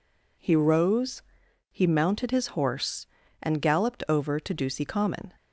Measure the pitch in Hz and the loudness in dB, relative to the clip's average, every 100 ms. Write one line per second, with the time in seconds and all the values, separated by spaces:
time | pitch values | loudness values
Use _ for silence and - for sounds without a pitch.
0 | _ _ _ _ - 160 151 160 175 226 | _ _ _ _ 2 4 4 4 2 0
1 | 254 - _ _ _ _ _ - 175 156 | -2 -8 _ _ _ _ _ 0 2 4
2 | 165 208 240 254 - - 135 131 - - | 2 0 0 -2 -2 -2 -2 -2 -8 -8
3 | - _ _ _ - 156 156 156 233 - | -16 _ _ _ -2 0 2 2 0 -4
4 | - 151 151 147 - 165 135 - 143 202 | 0 0 0 -4 -4 -4 -4 -4 -4 -2
5 | 208 - 180 _ _ | -2 -4 -10 _ _